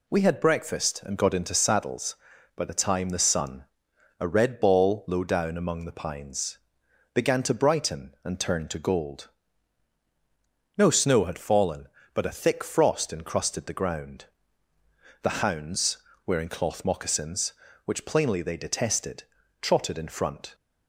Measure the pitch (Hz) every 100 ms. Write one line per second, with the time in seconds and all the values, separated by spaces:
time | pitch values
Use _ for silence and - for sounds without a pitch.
0 | _ 202 190 135 160 147 - 87 - -
1 | - 98 98 92 87 - - 104 69 62
2 | - - _ - _ - 87 - - 92
3 | 92 87 - 87 69 65 - _ _ _
4 | _ _ 90 101 123 117 101 92 95 107
5 | - 90 90 92 82 85 87 85 85 -
6 | 80 71 71 65 - - _ _ _ _
7 | _ - 117 127 127 113 139 160 - 71
8 | 67 _ - 90 - 85 78 82 76 92
9 | 73 69 - _ _ _ _ _ _ _
10 | _ _ _ _ _ _ _ - 202 -
11 | 139 123 87 82 - 104 92 73 76 _
12 | _ - 90 - 165 - - - 139 -
13 | - 80 80 98 - - - 82 92 80
14 | 69 67 - _ _ _ _ _ _ _
15 | - _ - - 107 80 76 95 - -
16 | _ _ - 85 82 - 80 - 92 92
17 | - - 78 85 - _ - _ - 107
18 | - 156 147 92 85 82 80 - 113 -
19 | - 64 - _ _ _ - 175 - 82
20 | 80 - 80 71 - - _ _